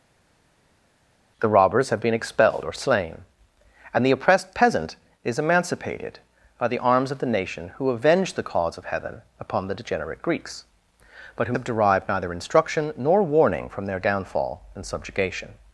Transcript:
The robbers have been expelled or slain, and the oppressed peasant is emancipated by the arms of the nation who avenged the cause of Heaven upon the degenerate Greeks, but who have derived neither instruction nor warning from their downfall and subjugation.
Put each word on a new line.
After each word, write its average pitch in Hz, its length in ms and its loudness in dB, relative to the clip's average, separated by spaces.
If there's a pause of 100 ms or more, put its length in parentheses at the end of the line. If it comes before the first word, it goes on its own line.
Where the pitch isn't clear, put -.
(1400)
The 113 80 2
robbers 104 400 6
have 110 100 0
been 113 140 0
expelled - 500 2
or - 80 -8
slain, 90 460 -2 (760)
and 117 120 2
the 131 60 4
oppressed 185 420 2
peasant 131 420 0 (300)
is 120 120 -2
emancipated - 840 -2 (380)
by 120 120 -2
the 117 100 -2
arms 127 320 2
of 139 80 -8
the 156 60 -2
nation 92 500 -4
who 131 140 -2
avenged 151 480 2
the 113 120 -8
cause 85 280 -2
of - 80 -18
Heaven - 360 -8 (180)
upon 98 280 -6
the 95 80 -6
degenerate 80 460 -8
Greeks, - 420 -6 (720)
but 120 120 -2
who 123 100 -2
have 123 100 -4
derived 104 460 2
neither 92 240 -2
instruction 156 640 0
nor 165 260 2
warning 143 460 2
from 98 160 -10
their 98 140 -4
downfall 90 640 -2 (100)
and 98 100 -12
subjugation. - 680 -6 (220)